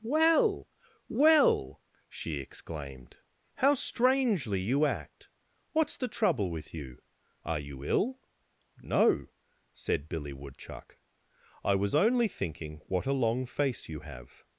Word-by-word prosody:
"Well! 325 - +3 0.4
well!" 295 - +4 0.3
she 75 -3 -5
exclaimed. 70 -2 -8 0.4
"How 280 +2 +4
strangely 235 - +3
you 130 +11 +2
act! - - -5 0.4
What's 320 -1 +3
the 255 - -2
trouble 150 - +1
with 80 -2 -7
you? 70 -6 -8 0.4
Are 80 -1 -2
you 70 -1 -9
ill?" 260 - 0 0.6
"No!" - - +2 0.5
said 75 - -2
Billy 75 -4 -5
Woodchuck. 70 0 -12 0.6
"I 100 - +3
was 100 +1 +1
only 230 +8 +4
thinking 75 - -6
what 90 +5 -2
a 135 - +1
long 125 -1 +1
face 135 0 -1
you 80 -2 -6
have." 65 -5 -13
100 Hz, 125 wpm, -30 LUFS, -, 0.6 s, well